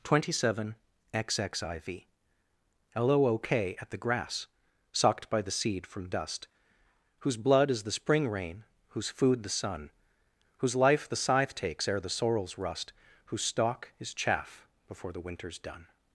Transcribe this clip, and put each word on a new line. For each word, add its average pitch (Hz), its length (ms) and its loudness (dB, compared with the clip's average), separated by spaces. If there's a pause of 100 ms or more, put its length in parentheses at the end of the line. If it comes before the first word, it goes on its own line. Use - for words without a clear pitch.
Twenty 156 400 2
seven 110 320 0 (380)
XXIV. 92 920 -4 (920)
LOOK 123 560 4
at 104 400 0
the 110 60 -8
grass, 117 500 -2 (440)
sucked - 380 4
by 110 140 2
the 95 100 -6
seed 95 320 -2
from 90 240 -10
dust, 87 380 -6 (720)
Whose 131 180 -2
blood 135 320 6
is 117 140 0
the 104 100 -4
spring 151 340 2
rain, 98 380 -6 (240)
whose - 220 -6
food 127 320 2
the 101 60 -8
sun, 78 420 -4 (680)
Whose 123 180 0
life 135 320 6
the - 80 -4
scythe 135 380 2
takes - 340 -4
ere 101 120 0
the 92 100 -6
sorrels 113 480 -2
rust, 87 360 -6 (320)
Whose - 180 -6
stalk - 560 0
is - 140 -10
chaff - 540 -2 (200)
before 95 260 -10
the 87 100 -8
winter's 87 360 -10
done. - 280 -12 (280)